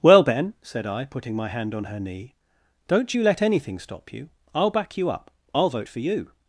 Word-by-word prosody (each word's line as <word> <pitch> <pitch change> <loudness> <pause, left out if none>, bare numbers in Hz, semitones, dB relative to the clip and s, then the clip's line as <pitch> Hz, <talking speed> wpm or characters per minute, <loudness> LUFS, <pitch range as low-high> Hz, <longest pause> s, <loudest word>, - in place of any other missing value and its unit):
"Well, 195 -1 +12
Ben," 170 +9 0
said 115 -2 -7
I, 105 +6 -4
putting 125 -5 -8
my 110 0 -4
hand 110 -1 -5
on 105 -1 -5
her 105 0 -9
knee, 95 +7 -10 0.5
"don't 235 +8 +2
you 240 -2 +1
let 205 -1 +4
anything 170 - +1
stop - - -15
you. 135 +4 -12 0.3
I'll 205 +3 +3
back 215 -1 -2
you 180 -2 0
up; - - -6 0.2
I'll - - +4
vote - - -6
for - - -9
you." - - -3
135 Hz, 220 wpm, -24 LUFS, -, 0.5 s, Well